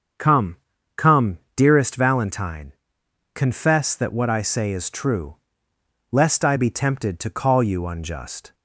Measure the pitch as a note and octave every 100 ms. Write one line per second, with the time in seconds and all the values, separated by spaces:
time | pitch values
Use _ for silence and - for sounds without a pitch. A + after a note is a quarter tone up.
0 | _ _ D#3 C#3+ F#2+ E2+ _ _ _ -
1 | D#3+ D3+ A2 E2+ _ - C#3+ D3+ B2+ -
2 | B2+ C3 G#2 G2 F#2 D#2 C#2 _ _ _
3 | _ _ _ - C3 - D#3+ D#3 C3+ -
4 | A#2 A#2 A#2+ A2 G#2 - G#2 F#2 - -
5 | C#3 G#2 D2 - _ _ _ _ _ _
6 | _ B2+ D#3 - D3+ C#3 A#2+ - C#3 C3+
7 | G#2+ F2 G#2+ - C3+ C3 A2 F#2 F2 E2+
8 | D#2+ D2+ B1 - - _